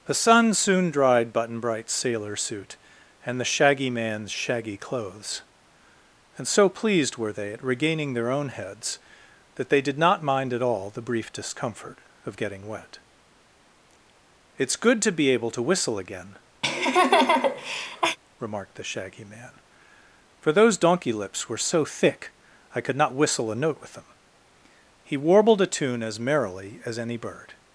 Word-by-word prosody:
The - - -2
sun 230 -2 +6
soon 185 -2 +3
dried 125 -5 +3
Button 115 0 -3
Bright's 115 -1 -4
sailor 105 -4 -2
suit 100 -1 -5 0.5
and 125 0 -5
the 120 - -3
shaggy 140 -1 +4
man's 110 -3 -5
shaggy 115 -5 -4
clothes, - - -7 1.0
and 135 - -9
so 205 -2 +6
pleased 185 - 0
were 110 -2 -5
they 105 -1 -8
at - - -13
regaining 145 +2 -1
their 120 +1 -2
own 140 +2 -2
heads 120 - -8 0.6
that - - -6
they 140 - +4
did 140 0 -3
not 165 0 +4
mind 135 -2 -1
at 120 - -3
all 115 -6 -1
the 120 +4 -12
brief 115 -2 -5
discomfort - - -9 0.3
of - - -11
getting 100 -2 -7
wet. 105 -1 -14 1.6
"It's 135 -1 0
good 235 -1 +3
to 215 - +4
be 155 -7 +2
able 115 -2 0
to 120 - -5
whistle 180 - 0
again," 95 +1 -14 2.0
remarked - - -10
the - - -13
shaggy - - -9
man, - - -20 0.8
"for 155 - +2
those 215 +1 +6
donkey 170 -6 +3
lips 105 -3 -6
were - - -6
so - - +2
thick - - -1 0.4
I - - -2
could 135 - -4
not 135 -3 +2
whistle 145 -6 +1
a 105 - -5
note 155 +2 -2
with - - -18
them." - - -20 0.9
He 145 - -5
warbled 200 +8 +6
a - - +5
tune 125 -8 -3
as 110 0 -6
merrily 115 -7 -3
as 120 -1 -7
any 120 0 -6
bird. - - -13
125 Hz, 160 wpm, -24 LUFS, 115-155 Hz, 2.0 s, sun